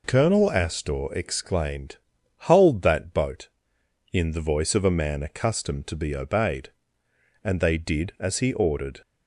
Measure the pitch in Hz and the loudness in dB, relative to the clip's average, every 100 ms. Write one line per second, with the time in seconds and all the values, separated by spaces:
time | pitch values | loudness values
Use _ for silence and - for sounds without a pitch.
0 | - 127 156 208 202 95 85 - - 69 | 2 4 4 4 4 2 0 -4 -4 -4
1 | 69 - - - - 92 76 71 69 - | -4 -8 -6 -10 -4 -2 -2 -6 -12 -18
2 | _ _ _ _ - 175 185 107 87 78 | _ _ _ _ 4 8 8 6 2 2
3 | 82 - 71 65 - _ _ _ _ _ | 0 -2 -2 -6 -18 _ _ _ _ _
4 | _ - 82 80 80 76 80 104 95 85 | _ -2 0 -2 0 0 0 2 2 2
5 | 76 73 73 - 113 - - 71 - 80 | -2 -4 -8 -4 -4 -4 -6 -8 -8 -8
6 | 78 71 67 104 107 67 - _ _ _ | -6 -6 -4 -2 -2 -4 -12 _ _ _
7 | _ _ _ _ 95 90 85 82 82 76 | _ _ _ _ -4 0 0 0 -2 -2
8 | 95 _ 95 - 127 - 87 73 69 64 | -2 _ -6 -2 -2 0 0 0 -6 -12
9 | _ _ | _ _